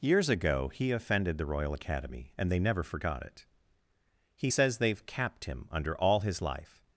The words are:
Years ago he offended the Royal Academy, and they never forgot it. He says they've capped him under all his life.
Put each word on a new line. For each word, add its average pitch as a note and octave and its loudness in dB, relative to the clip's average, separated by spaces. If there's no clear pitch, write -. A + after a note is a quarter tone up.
Years E3 4
ago D2+ 2
he C3 -2
offended G2 0
the D#2 -2
Royal D2 -2
Academy, B1+ -6
and F2+ 0
they F2+ 2
never F#2 2
forgot D#2 -4
it. - -16
He C#3 -2
says C3 2
they've A2 2
capped - -6
him C2 -8
under D#2 -2
all G2 6
his F#2+ -2
life. D2+ -6